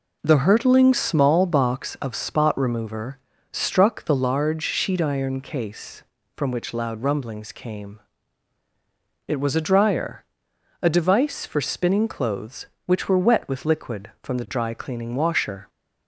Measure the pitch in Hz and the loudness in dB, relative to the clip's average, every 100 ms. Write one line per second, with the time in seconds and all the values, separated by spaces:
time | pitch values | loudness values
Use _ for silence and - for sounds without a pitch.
0 | _ _ 147 151 151 226 254 254 262 254 | _ _ 2 4 6 4 6 6 6 4
1 | - 156 139 165 185 151 127 127 - - | 0 4 4 4 4 2 2 -2 -8 -8
2 | 131 - - 151 151 - 127 117 113 110 | -8 -6 -4 0 2 2 -2 -2 -4 -6
3 | 117 135 _ _ _ - - - 208 - | -8 -12 _ _ _ -8 -2 2 2 2
4 | - 139 127 135 151 160 - - - 180 | -2 0 2 0 -2 -2 -6 -4 -2 -2
5 | 151 139 135 131 - 139 107 104 - - | 0 0 -2 -4 -6 -6 -6 -10 -16 -18
6 | _ _ _ - 139 123 - 117 117 113 | _ _ _ -6 -2 -2 -4 -6 -4 -2
7 | 135 147 123 107 107 - 120 107 101 107 | -2 -2 -4 -8 -12 -12 -10 -8 -10 -16
8 | _ _ _ _ _ _ _ _ _ _ | _ _ _ _ _ _ _ _ _ _
9 | _ _ - 143 143 147 156 190 214 143 | _ _ -8 -4 -2 -2 2 2 4 0
10 | - - _ _ _ _ _ _ 170 165 | -4 -10 _ _ _ _ _ _ 0 2
11 | 165 208 294 - - 151 - - 175 202 | 2 2 2 -4 -4 -4 -4 -2 0 2
12 | 220 - 123 104 110 - - _ - 180 | 0 -2 -2 -2 -8 -14 -20 _ -2 -2
13 | - 185 185 240 - 135 151 156 - 107 | 2 2 4 2 0 -4 0 -2 -2 -8
14 | 101 _ - 127 117 123 113 117 - 120 | -8 _ -6 -4 -2 -4 -4 -6 -6 -6
15 | 117 123 165 160 - 98 - _ _ _ | -4 -2 -2 -2 -4 -8 -14 _ _ _